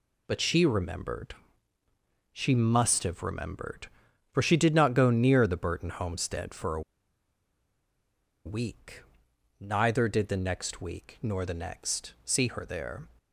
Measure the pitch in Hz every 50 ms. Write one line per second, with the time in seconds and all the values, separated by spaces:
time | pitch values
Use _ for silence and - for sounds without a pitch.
0 | _ _ _ _ _ - 110 - - - - 165 175 151 110 101 85 82 87 85
1 | - - 58 - - _ - - _ _ _ _ _ _ _ _ _ _ _ _
2 | _ _ _ _ _ _ _ - - - 131 120 113 113 117 120 120 - - -
3 | - 90 87 - 95 92 90 87 82 82 85 - - - - - - - _ _
4 | _ _ _ _ _ _ _ 165 - - 175 147 - 160 156 160 151 131 123 139
5 | 131 123 120 117 120 131 135 131 117 95 90 85 - 87 85 - - 85 - -
6 | 90 87 82 87 - - - - 92 98 - - - 90 80 80 80 _ _ _
7 | _ _ _ _ _ _ _ _ _ _ _ _ _ _ _ _ _ _ _ _
8 | _ _ _ _ _ _ _ _ _ 107 107 113 123 107 - - - - - -
9 | - _ _ _ _ _ _ _ _ _ _ _ 98 101 104 101 113 117 110 120
10 | 117 107 98 110 101 - 101 95 92 92 90 - - - - - 101 85 87 90
11 | _ - - _ - 107 101 92 92 90 87 85 85 85 - _ - - - -
12 | - - - _ _ - - - 127 117 - - - - 87 85 69 58 67 -
13 | 160 - - _ _ _